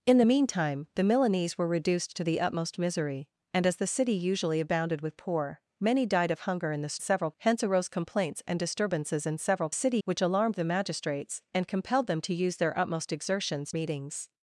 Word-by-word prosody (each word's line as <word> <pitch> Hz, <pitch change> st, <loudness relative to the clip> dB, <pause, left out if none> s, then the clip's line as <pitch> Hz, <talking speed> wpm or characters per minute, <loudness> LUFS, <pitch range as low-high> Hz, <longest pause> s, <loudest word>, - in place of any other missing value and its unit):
In 250 Hz, 0 st, +9 dB
the 240 Hz, -, +8 dB
meantime, 180 Hz, -, +3 dB
the 185 Hz, -, +1 dB
Milanese 195 Hz, -, +3 dB
were 175 Hz, -, +2 dB
reduced 170 Hz, +1 st, 0 dB
to 175 Hz, -, -3 dB
the 165 Hz, -1 st, +1 dB
utmost 170 Hz, 0 st, -2 dB
misery; 150 Hz, -5 st, -2 dB, 0.2 s
and 185 Hz, 0 st, +3 dB
as 180 Hz, -1 st, +3 dB
the 195 Hz, -, -1 dB
city 250 Hz, +5 st, +2 dB
usually 180 Hz, -4 st, 0 dB
abounded 165 Hz, -1 st, 0 dB
with 155 Hz, -1 st, -6 dB
poor, 155 Hz, -6 st, -3 dB, 0.2 s
many 245 Hz, +4 st, +3 dB
died 175 Hz, -4 st, +3 dB
of 165 Hz, -, -1 dB
hunger 180 Hz, -5 st, -2 dB
in 150 Hz, -1 st, -3 dB
the 150 Hz, -2 st, -4 dB
several; 180 Hz, -6 st, 0 dB
hence 230 Hz, +1 st, +2 dB
arose 185 Hz, -4 st, +2 dB
complaints 175 Hz, -1 st, -3 dB
and 175 Hz, -, -2 dB
disturbances 170 Hz, -4 st, -1 dB
in 155 Hz, 0 st, -2 dB
several 165 Hz, -1 st, 0 dB
city, 255 Hz, -, +2 dB
which 185 Hz, -1 st, -2 dB
alarmed 200 Hz, +5 st, +3 dB
the 175 Hz, -, -1 dB
magistrates, 165 Hz, -5 st, -2 dB
and 185 Hz, -1 st, 0 dB
compelled 240 Hz, +7 st, 0 dB
them 165 Hz, -3 st, -1 dB
to 180 Hz, +3 st, -2 dB
use 180 Hz, 0 st, -1 dB
their 165 Hz, -3 st, +1 dB
utmost 165 Hz, -4 st, -1 dB
exertions 160 Hz, -2 st, -2 dB
meetings. 160 Hz, -2 st, -5 dB
175 Hz, 195 wpm, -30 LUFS, 160-195 Hz, 0.2 s, In